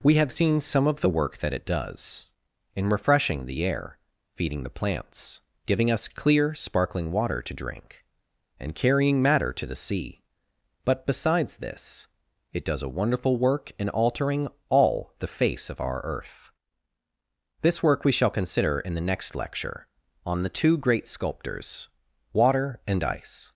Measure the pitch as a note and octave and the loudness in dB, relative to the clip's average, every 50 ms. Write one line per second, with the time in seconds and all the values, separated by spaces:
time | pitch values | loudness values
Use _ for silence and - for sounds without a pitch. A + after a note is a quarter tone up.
0 | - C#3 D#3 D3+ D#3 C3+ - - E3+ D#3+ D#3 D3+ D3 - - C#3 C#3 D3 D3 - | 6 6 6 6 4 2 2 2 2 4 4 2 2 2 2 4 4 2 2 2
1 | - F#3 - D#2+ D2 C2+ - - - D2+ - - _ - F2 D#2 A#1 G1+ G1+ - | 0 2 2 2 0 0 -2 -4 -4 -4 -4 -4 _ -2 -2 -2 -2 -4 -6 -6
2 | - - - - - _ _ _ _ _ _ _ _ _ _ F#2+ F#2+ G2+ G#2 G2+ | -4 -4 -4 -6 -8 _ _ _ _ _ _ _ _ _ _ -2 0 0 0 2
3 | - - C#3+ C#3 - - D#2 C#2 B1+ B1+ C2 D2 E2+ F#2+ D2+ G#1+ G1+ - - _ | 4 4 4 4 4 0 -2 -4 -4 -6 -4 -2 0 0 -2 -4 -6 -12 -16 _
4 | _ _ _ _ _ _ _ - F2+ D2+ D2 C#2+ B1+ B1+ - - G#2 G2+ F#2 B1 | _ _ _ _ _ _ _ -4 -2 -2 -2 -4 -6 -8 -6 -4 -2 -2 -2 -4
5 | - _ - - - - - - _ _ _ _ _ - G2+ F#2+ A#2 A#2 A#2 G#2+ | -6 _ -6 -4 -4 -4 -4 -6 _ _ _ _ _ -2 0 2 2 2 2 0
6 | - - _ - - D3 D3+ D3 D3 D3+ D#3 - - - - F#2 F#2 - - F#2 | -2 -6 _ -2 2 4 4 4 2 0 0 -2 -4 0 2 0 0 2 0 -4
7 | E2 D#2+ E2+ G2+ A#2 - C2+ A#1+ - - - C2+ C2+ A#1+ A1 A1 A1 _ - - | -4 0 0 0 0 0 -2 -4 -4 -8 -8 -6 -8 -8 -8 -10 -18 _ -20 -20
8 | _ _ _ _ _ _ _ _ _ _ _ _ - D2+ D#2 - - B2 C3+ C#3 | _ _ _ _ _ _ _ _ _ _ _ _ -8 -8 -4 0 2 4 4 4
9 | C#3 C#3+ C#3 C3+ B2+ C#3 D3+ C#3 - B1+ - - - B1 - - - - G2+ F#2 | 4 4 4 4 4 4 4 2 0 -2 -4 -4 -6 -6 -6 -4 -2 -2 -2 -2
10 | C#2+ B1 - _ _ _ _ _ _ _ _ _ _ _ _ _ _ B2+ C3 B2+ | -4 -6 -12 _ _ _ _ _ _ _ _ _ _ _ _ _ _ 0 0 0
11 | - - C3 - - D#3+ E3 F3 D3+ - - - - - - - - - - - | 0 -2 0 2 2 2 2 2 0 -2 -4 -8 -8 -10 -8 -8 -8 -8 -8 -8
12 | - _ _ _ _ _ _ _ _ _ - F2 - - D#2 C2+ C#2+ C2+ C2 E2+ | -10 _ _ _ _ _ _ _ _ _ -8 -4 -2 -2 -2 -2 -4 -6 -4 -2
13 | G2+ A2+ B2 B2 - C3 C3 A#2 B2 B2+ C#3 D3 - - - - G2+ G2+ - A2 | 0 0 0 0 0 0 0 2 2 2 2 0 -4 -12 -8 -4 -4 -2 0 2
14 | A2+ B2 - - C#3+ C#3+ C#3+ D3 D3 - _ _ _ _ B2+ C#3 B2+ D2+ A1+ G#1+ | 0 0 0 0 -2 -2 -2 -2 -4 -6 _ _ _ _ 4 4 6 4 2 -2
15 | - - _ _ - - - - B2+ G2+ B1+ A#1 - - D2 - - B1+ B1+ C2 | -6 -10 _ _ -10 -10 -2 0 0 0 2 -2 -4 -4 -4 -4 -4 -4 -4 -4
16 | - D#2+ D2+ A#1+ - - - - - - _ _ _ _ _ _ _ _ _ _ | -4 -6 -6 -6 -8 -12 -20 -20 -20 -20 _ _ _ _ _ _ _ _ _ _
17 | _ _ _ _ _ _ _ _ _ _ _ _ - E3+ E3+ - - D#3+ C#3 - | _ _ _ _ _ _ _ _ _ _ _ _ 0 0 0 2 2 2 2 4
18 | - C#3+ B2+ - B2 G#2 - G#2+ F#2+ - - B2+ G2+ D#2 C#2+ C2+ - F2+ E2+ E2 | 2 0 2 4 2 2 2 0 -2 0 0 0 2 2 0 0 -2 -2 -4 -2
19 | E2+ F#2 F#2+ - - - - C2+ G#1 - - - - G1+ - - - _ _ _ | 0 -2 -2 -2 -4 -6 -4 -6 -6 -6 -8 -8 -8 -8 -10 -10 -16 _ _ _
20 | _ _ _ _ _ F2+ F2 F2+ F2+ F#2 - - - D#3+ E3 D3+ - B2+ A#2 G#2+ | _ _ _ _ _ -4 -2 -2 -2 -2 -2 2 2 4 2 4 2 2 2 2
21 | - - - - G2 D#2+ C#2 _ - C2 G1+ - - - - - - _ _ _ | 0 -4 -4 -2 -4 -4 -4 _ -10 -8 -8 -4 -4 -4 -4 -4 -8 _ _ _
22 | _ _ _ _ _ _ - G#2 A#2 B2+ C3 C3+ C3+ C#3 A#2+ - _ - G2 F#2 | _ _ _ _ _ _ 0 2 4 4 2 0 -2 -4 -8 -10 _ -2 -2 0
23 | D#2+ A#1+ G1+ - - - - - - - _ | 0 -2 -4 -4 -8 -8 -4 -4 -4 -4 _